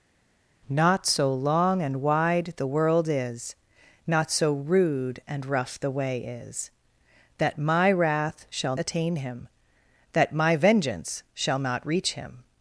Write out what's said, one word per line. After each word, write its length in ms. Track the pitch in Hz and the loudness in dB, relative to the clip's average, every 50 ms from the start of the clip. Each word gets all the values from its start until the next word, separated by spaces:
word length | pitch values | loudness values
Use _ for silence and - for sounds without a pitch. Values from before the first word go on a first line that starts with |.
| _ _ _ _ _ _ _ _ _ _ _ _ - - | _ _ _ _ _ _ _ _ _ _ _ _ -10 -4
"Not 360 | 139 147 160 175 190 190 - | 0 2 4 4 4 2 0
so 280 | - - - 143 135 135 | -2 0 2 2 2 0
long 480 | 131 135 143 156 170 175 185 190 190 | 0 0 2 2 2 2 2 2 0
and 180 | 165 135 135 131 | 0 -2 -2 -2
wide 540 | 135 147 151 156 165 170 175 175 170 175 160 | 0 2 2 2 2 2 2 0 -2 -4 -6
the 100 | - 139 | -4 -4
world 440 | 131 135 156 160 160 160 170 165 156 | -2 0 2 2 4 4 2 2 0
is, 440 | 151 135 123 123 120 117 - - - _ _ _ _ _ - - _ _ _ | -2 -2 -2 -4 -8 -10 -12 -14 -14 _ _ _ _ _ -20 -20 _ _ _
Not 260 | - 165 160 160 - | 0 0 0 0 0
so 220 | - - 170 151 147 | 0 0 2 2 0
rude 680 | 139 139 151 180 190 185 160 143 131 127 127 123 - _ - | -2 -2 2 2 4 4 2 0 -2 -4 -6 -8 -10 _ -8
and 160 | 147 139 131 | -8 -6 -4
rough 340 | 135 143 131 127 - - - | -2 -2 -2 -2 -4 -6 -4
the 120 | - 139 | -4 -4
way 340 | 131 139 135 131 127 123 120 | -2 -2 -2 -2 -4 -4 -6
is, 460 | 120 123 117 - 110 117 - - - _ _ _ _ _ _ _ _ _ _ _ _ _ | -8 -10 -12 -14 -12 -10 -12 -12 -12 _ _ _ _ _ _ _ _ _ _ _ _ _
That 220 | - 160 143 - - | 0 0 0 0 0
my 340 | 147 156 160 170 185 196 | 0 2 2 4 4 4
wrath 540 | 196 175 170 156 151 151 151 156 - - - _ | 4 4 2 2 2 0 0 -2 -6 -10 -20 _
shall 300 | - - - 135 131 | -8 -4 -2 -2 -2
attain 380 | - 170 - - 170 165 170 175 | -2 -4 -4 -2 -2 -2 -2 -2
him, 300 | 151 131 127 123 120 131 - _ _ _ _ _ _ _ _ _ _ _ _ | -4 -4 -8 -10 -10 -14 -18 _ _ _ _ _ _ _ _ _ _ _ _
That 240 | - 165 143 - - | 2 2 2 2 2
my 220 | 156 156 160 170 | 0 2 2 4
vengeance 680 | 147 147 202 226 214 156 131 101 82 - - - - _ _ | 6 6 6 6 6 2 0 -4 -6 -8 -10 -10 -10 _ _
shall 260 | _ - - 160 135 135 | _ -4 -2 -2 0 0
not 280 | 135 127 123 120 - | 0 -2 -4 -4 -2
reach 280 | 143 160 185 - - - | -2 -2 -2 -2 -2 -6
him!" 280 | 139 127 135 123 123 - _ _ _ | -6 -12 -14 -16 -20 -20 _ _ _